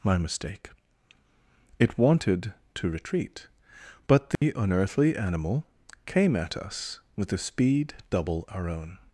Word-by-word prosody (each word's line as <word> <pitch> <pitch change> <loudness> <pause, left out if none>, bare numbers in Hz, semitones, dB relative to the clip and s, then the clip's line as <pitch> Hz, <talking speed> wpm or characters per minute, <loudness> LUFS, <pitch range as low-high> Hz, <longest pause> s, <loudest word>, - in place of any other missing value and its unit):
My 95 -3 +4
mistake. 85 -1 -5 1.1
It 115 - +3
wanted 115 - +4 0.2
to - - -2
retreat, 80 -1 -5 0.6
but 140 0 +6
the 150 0 +1
unearthly 100 +8 +3
animal 95 - -2 0.4
came 190 -1 +4
at 80 -1 -4
us - - -7 0.2
with - - -3
a - - 0
speed 140 +3 +1 0.2
double 85 -3 -2
our 95 -4 -6
own. 80 +2 -9
95 Hz, 125 wpm, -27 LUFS, 85-140 Hz, 1.1 s, but